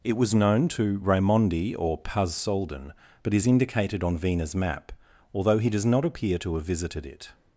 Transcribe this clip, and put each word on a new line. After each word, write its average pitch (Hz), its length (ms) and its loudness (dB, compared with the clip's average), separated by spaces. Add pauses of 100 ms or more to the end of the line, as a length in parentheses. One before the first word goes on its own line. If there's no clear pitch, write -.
It 117 140 0
was 117 160 2
known 107 360 4
to 101 300 0
Raimondi 98 800 2
or 80 200 -2
Paz 95 360 -4
Soldan, 80 580 -6 (320)
but 104 100 0
is 104 140 2
indicated 110 560 2
on 87 160 -2
Wiener's 85 340 -2
map, 92 380 -4 (420)
although 107 240 2
he 113 120 0
does 104 160 -2
not 127 200 2
appear 104 320 -2
to 85 160 -4
have 80 100 -4
visited 82 400 -6
it. - 260 -18 (260)